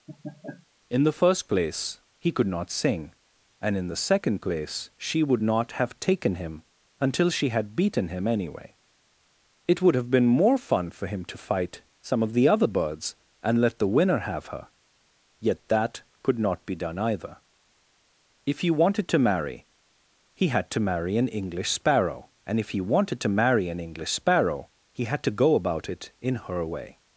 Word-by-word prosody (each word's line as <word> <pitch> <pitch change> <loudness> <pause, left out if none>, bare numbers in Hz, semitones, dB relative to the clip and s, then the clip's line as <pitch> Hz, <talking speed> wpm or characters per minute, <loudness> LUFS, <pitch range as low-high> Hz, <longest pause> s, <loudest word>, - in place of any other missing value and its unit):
In 130 +3 +3
the 155 - +4
first 180 +4 +3
place, 85 -5 -1 0.2
he 170 - 0
could - - +1
not 90 -2 -4
sing, 75 -2 0 0.5
and 105 0 -1
in 90 -2 -3
the 85 - -2
second 195 - +1
place 80 -4 -4
she 160 -1 0
would 125 -6 +2
not 110 +2 +1
have 125 -1 -3
taken 185 - +1
him 80 -3 -9 0.4
until 140 +7 +3
she 145 -4 +1
had 110 -2 -3
beaten 180 - +1
him 90 +4 -5
anyway. 100 -9 -4 0.9
It 175 +2 +3
would 180 -2 +6
have 125 -1 -1
been 125 -2 +6
more 200 - +6
fun 90 - -1
for 100 - -8
him 95 -2 -6
to - - -10
fight - - -4 0.2
some 120 -4 0
of 110 0 -1
the 125 +4 +6
other 220 +1 +5
birds 75 +1 -2 0.3
and 115 +2 +2
let 120 -1 +2
the - - +2
winner 175 - +4
have - - -6
her, - - -11 0.7
yet - - -2
that 110 +1 0 0.2
could 130 -3 +1
not 95 -5 -1
be 95 - -4
done 85 +1 -6
either. 110 -4 -3 1.1
If 140 +1 -2
he 175 - +2
wanted 180 +5 +3
to 165 - +4
marry, 105 -8 0 0.7
he - - +1
had - - 0
to 110 - 0
marry 90 0 -1
an 125 +2 +2
English 95 -3 -4
Sparrow, - - +2 0.2
and 110 +3 -1
if 105 -1 -3
he 100 - -2
wanted 175 - +1
to - - 0
marry 110 -2 +3
an 85 +1 -6
English 80 -1 -6
Sparrow - - +2 0.3
he - - -3
had - - -3
to - - +1
go - - +4
about - - -1
it - - -8
in 130 +1 -1
her 90 -7 -5
way. 80 - -9
110 Hz, 185 wpm, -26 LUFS, 90-140 Hz, 1.1 s, would